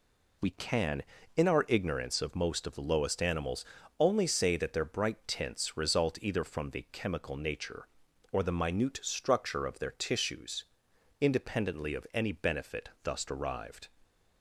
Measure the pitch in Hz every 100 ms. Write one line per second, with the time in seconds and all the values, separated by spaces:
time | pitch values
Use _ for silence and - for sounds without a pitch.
0 | _ _ _ _ 98 - - 120 82 71
1 | - - - - 180 156 - 117 87 67
2 | 62 - 73 87 87 80 - - 71 80
3 | 71 - 87 80 67 62 - - - _
4 | 165 214 170 - 92 85 - 80 76 -
5 | 107 107 - - 71 55 - - 80 90
6 | 82 - 107 87 82 - 71 71 - -
7 | 101 82 - 69 78 76 - - - _
8 | _ _ _ 95 92 87 82 92 131 -
9 | - - - 123 - 71 69 - - -
10 | - 123 - - 64 - - _ _ _
11 | _ _ 143 131 - 120 95 76 76 67
12 | - 113 113 85 87 73 - - - _
13 | - 65 - 67 69 62 55 - - _
14 | _ _ _ _